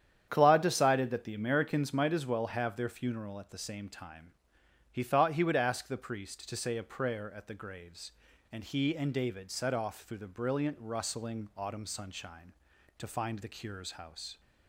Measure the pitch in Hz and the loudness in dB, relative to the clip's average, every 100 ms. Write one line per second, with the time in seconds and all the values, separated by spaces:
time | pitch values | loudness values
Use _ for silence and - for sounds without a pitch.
0 | _ _ _ - 147 156 139 - 135 131 | _ _ _ 8 10 10 6 6 6 6
1 | 127 120 - 107 113 143 151 151 139 139 | 4 -2 -4 -4 2 2 4 0 2 2
2 | 151 165 131 117 113 120 120 107 120 - | 2 2 0 0 0 -2 -2 -2 -6 -2
3 | 123 113 104 101 98 - - 104 101 - | -4 -4 -6 -10 -12 -10 -10 -8 -10 -12
4 | 87 80 85 _ _ _ _ _ _ - | -14 -16 -20 _ _ _ _ _ _ -6
5 | 123 139 160 151 170 151 123 127 - 127 | 2 4 4 4 4 4 2 0 -6 -8
6 | - 110 98 - - 117 123 117 107 - | -6 -8 -8 -12 -8 -4 -2 -4 -6 -2
7 | 127 110 104 101 - 104 104 92 87 85 | -2 -2 -6 -10 -12 -12 -10 -12 -14 -16
8 | - _ - - _ 113 110 139 139 160 | -16 _ -20 -20 _ -10 -4 2 2 2
9 | 143 131 127 98 95 - 127 123 107 - | 0 0 0 -4 -8 -2 0 0 -2 -8
10 | - 110 101 90 123 139 147 143 110 113 | -12 -10 -10 -4 0 2 0 -4 -6 -4
11 | - 117 113 113 104 - 98 107 104 - | -4 -4 -4 -6 -8 -6 -6 -6 -8 -8
12 | 95 - 92 85 87 _ _ _ _ _ | -8 -10 -12 -14 -20 _ _ _ _ _
13 | 110 - 113 110 104 - 107 95 90 - | -6 -2 -2 -2 -8 -10 -10 -8 -10 -12
14 | 82 78 - - _ _ | -14 -14 -14 -14 _ _